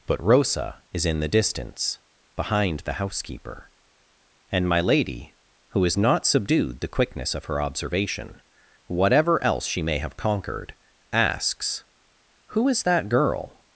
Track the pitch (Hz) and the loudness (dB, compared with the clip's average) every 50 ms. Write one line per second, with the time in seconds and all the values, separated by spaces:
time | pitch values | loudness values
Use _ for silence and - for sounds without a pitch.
0 | _ - 76 71 80 95 120 143 139 - - 76 57 53 - - _ _ - 85 | _ 0 -2 0 4 6 6 6 4 2 -2 -4 -4 -6 -8 -14 _ _ -4 -2
1 | 85 85 80 78 76 76 78 110 107 - - - 60 - - - - - - - | 0 0 0 0 0 2 2 2 2 2 -4 -6 -8 -8 -8 -6 -6 -6 -6 -8
2 | _ _ _ _ _ _ _ - 82 - 110 104 104 92 78 71 - 73 71 82 | _ _ _ _ _ _ _ -6 -2 0 0 2 2 0 0 -2 -4 -6 -4 -4
3 | 98 98 - - - - 65 58 - 58 57 62 - - _ _ _ _ _ _ | -4 -4 -4 -8 -8 -8 -12 -10 -10 -12 -14 -14 -16 -20 _ _ _ _ _ _
4 | _ _ _ _ _ _ _ _ _ _ - 92 90 90 87 85 85 101 135 156 | _ _ _ _ _ _ _ _ _ _ 0 0 2 4 2 2 4 4 2 2
5 | 120 80 64 58 - - _ _ _ _ _ _ _ _ - 107 90 87 76 98 | 0 -2 -6 -10 -12 -16 _ _ _ _ _ _ _ _ 0 2 2 2 2 2
6 | 104 120 151 180 - - - 131 101 98 156 156 95 67 62 64 - - - - | 2 2 2 2 2 2 2 2 2 2 2 2 2 0 -2 -6 -8 -4 0 0
7 | 127 - - - 64 - - 78 - - 76 71 73 71 71 - - 71 80 95 | -2 0 -2 -8 -6 -4 -6 -6 -4 -2 -2 0 0 -2 -4 -6 -6 -2 0 0
8 | 101 98 - - - - - - _ _ _ _ _ _ _ _ _ - 90 87 | 0 -2 -4 -8 -10 -12 -16 -20 _ _ _ _ _ _ _ _ _ -4 0 2
9 | 92 101 123 143 156 170 170 - - 123 80 62 - - - 90 78 82 78 71 | 4 6 6 4 4 4 2 2 2 0 0 0 -2 -4 -4 -2 0 0 0 0
10 | 73 73 - - - 107 104 98 - - 55 52 50 - - _ _ _ _ _ | -2 -4 -8 -2 -2 0 0 0 -2 -6 -8 -8 -10 -12 -16 _ _ _ _ _
11 | _ _ - 113 113 78 - - - - - _ - - - - - _ _ _ | _ _ 0 0 2 0 0 -2 -4 -6 -6 _ -6 -8 -8 -8 -12 _ _ _
12 | _ _ _ _ _ _ _ _ _ _ - 214 240 277 254 - - 175 180 147 | _ _ _ _ _ _ _ _ _ _ -2 0 2 2 0 0 0 0 0 0
13 | 90 104 117 127 151 113 62 87 87 - - _ _ _ _ | 0 2 2 2 4 2 0 -2 -6 -10 -14 _ _ _ _